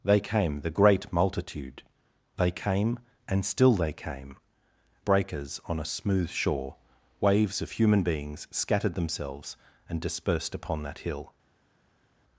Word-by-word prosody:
They 100 +1 +6
came 100 -8 0
the 85 - -3
great 100 +2 +5
multitude 85 -7 -2 0.5
they 90 - +3
came, 100 +5 0 0.3
and 95 0 0
still 125 +6 +6
they 85 -7 0
came; 70 0 -10 0.7
breakers 95 -8 0
on 80 -2 -2
a 75 +2 -4
smooth 95 -5 0
shore, 65 -1 -1 0.4
waves 100 0 +3
of - - -5
human 105 -4 +4
beings 75 -3 -3
scattered - - +1
themselves 75 -4 -5 0.3
and 80 - -3
dispersed - - -2
upon 75 -2 -5
that 75 -1 -8
hill. - - -7
90 Hz, 130 wpm, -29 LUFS, 75-100 Hz, 0.7 s, They